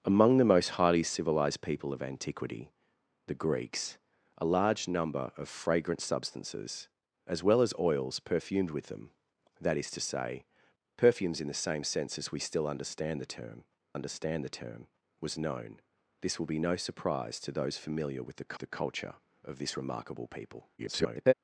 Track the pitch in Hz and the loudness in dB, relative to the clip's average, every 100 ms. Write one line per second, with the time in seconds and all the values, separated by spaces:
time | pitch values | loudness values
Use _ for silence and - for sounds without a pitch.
0 | - 101 110 131 117 90 - - 87 87 | 6 8 10 10 8 8 6 4 6 6
1 | 80 - 80 78 73 - - 76 71 65 | 2 0 0 2 0 -2 -4 -4 -4 -6
2 | 67 67 - - - 57 69 _ _ _ | -6 -6 -8 -6 -8 -8 -12 _ _ _
3 | _ _ - 69 80 67 62 - - - | _ _ -8 -2 0 0 -2 -6 -8 -10
4 | _ _ _ - 82 90 104 107 - 87 | _ _ _ -4 2 4 4 2 0 0
5 | 80 69 65 - 73 - - 85 82 82 | 0 -2 -6 -8 -12 -4 2 2 2 -4
6 | - 65 - - - 50 52 - - _ | -2 -2 -2 -10 -10 -10 -10 -12 -14 _
7 | _ _ - 85 90 117 117 - 87 71 | _ _ -6 2 6 6 4 4 2 2
8 | 65 - - 85 - 95 90 73 - 52 | -2 -6 -2 -2 0 0 0 -4 -6 -12
9 | 55 _ _ _ _ _ 85 76 71 - | -14 _ _ _ _ _ 0 0 -2 -6
10 | - 69 60 65 _ _ _ _ _ - | -4 -4 -4 -6 _ _ _ _ _ 6
11 | 120 - 90 80 73 71 92 76 71 - | 6 6 -2 -2 -4 -4 -2 -2 -2 -2
12 | 71 - 73 - - 82 76 69 69 - | -4 -6 -6 -6 -2 -2 -2 -4 -8 -6
13 | 78 76 - - 58 57 - _ _ 73 | -4 -4 -6 -10 -12 -14 -20 _ _ -8
14 | 67 - 78 80 65 - 62 57 - _ | -8 -6 -2 -2 -4 -8 -12 -12 -18 _
15 | _ _ 78 80 78 64 55 53 _ _ | _ _ -6 -2 -4 -4 -8 -16 _ _
16 | _ _ - - 78 78 85 90 - - | _ _ -6 -4 -2 0 0 0 -4 -4
17 | 92 69 58 - - 69 67 - - 78 | -2 -2 -4 -8 -6 -4 -4 -4 -6 -4
18 | 73 65 62 - - - - - 73 - | -2 -4 -8 -12 -12 -10 -10 -4 -4 -4
19 | - - _ _ - 67 69 69 67 62 | -10 -14 _ _ -14 -8 -6 -4 -6 -8
20 | - 58 60 - 57 58 - - 55 - | -8 -12 -10 -12 -12 -16 -18 -12 -8 0
21 | - 58 127 131 | 0 4 4 6